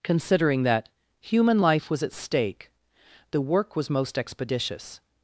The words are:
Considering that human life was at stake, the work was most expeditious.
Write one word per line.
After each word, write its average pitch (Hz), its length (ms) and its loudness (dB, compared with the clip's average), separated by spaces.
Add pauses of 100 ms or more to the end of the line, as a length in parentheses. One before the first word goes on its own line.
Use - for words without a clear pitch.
Considering 160 600 2
that 117 260 2 (300)
human 226 400 2
life 160 320 2
was 151 120 -2
at - 120 -6
stake, - 580 -4 (600)
the 147 100 0
work 175 340 -2
was 151 140 -4
most 135 280 -2
expeditious. - 840 -6 (240)